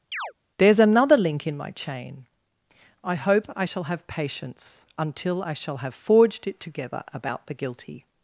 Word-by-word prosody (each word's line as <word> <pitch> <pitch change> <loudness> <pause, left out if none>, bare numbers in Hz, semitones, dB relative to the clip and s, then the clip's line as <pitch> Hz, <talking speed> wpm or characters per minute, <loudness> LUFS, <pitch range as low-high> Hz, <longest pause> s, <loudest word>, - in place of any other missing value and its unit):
There's 210 +3 +7
another 235 +7 +7
link 160 - -1
in 145 -2 -5
my - - -10
chain. 130 -1 -10 0.8
I 180 0 -3
hope 200 +4 +2
I 190 - -1
shall 185 0 -4
have 175 -1 -6
patience 140 -5 -8
until 170 +4 -3
I 160 -4 -6
shall 145 0 -7
have 130 -2 -8
forged 220 - +4
it 195 - -8
together 145 -7 -8
about - - -7
the 150 - -9
guilty." 125 - -10
165 Hz, 160 wpm, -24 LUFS, 140-200 Hz, 0.8 s, There's